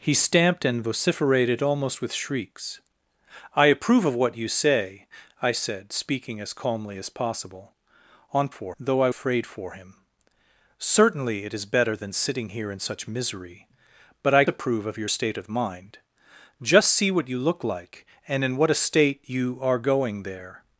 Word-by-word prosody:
He 150 - +1
stamped 175 +3 +5
and 120 -2 -1
vociferated 125 -1 +1
almost 140 -2 -1
with - - -6
shrieks. - - -6 0.7
"I 145 - +7
approve 230 - +4
of 145 -4 0
what 120 -1 0
you 115 -1 -6
say," 100 -9 +1 0.4
I - - +2
said, 95 +1 -3
speaking 125 -5 -2
as 105 - -7
calmly 105 -4 -6
as 95 - -7
possible, 100 -5 -7 0.6
on 140 0 0
for, 90 -2 -13
though 135 -1 0
I 130 -1 +3
afraid 125 -1 -3
for 90 -1 -12
him. 95 0 -19 0.8
"Certainly 130 - +3
it 105 - -10
is 105 -2 -5
better 110 +1 +1
than 105 -2 -12
sitting 125 -2 +1
here 105 0 -8
in 100 - -10
such - - -3
misery, 100 -6 -6 0.6
but 140 - +2
I 140 0 +8
approve 115 -5 -3
of 110 - -7
your 105 -1 -5
state 110 +1 0
of - - -10
mind. 105 -3 -7 0.6
Just 195 - +7
see 200 - +6
what 170 -8 -2
you 125 0 -5
look 165 +6 -2
like 90 -7 -8 0.2
and 135 -1 -2
in 130 -1 -2
what 155 +2 +3
a - - +2
state 140 -3 +4
you 125 0 -5
are 130 -1 0
going 125 -5 -1
there! 95 -1 -13
120 Hz, 175 wpm, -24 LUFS, 105-140 Hz, 0.8 s, I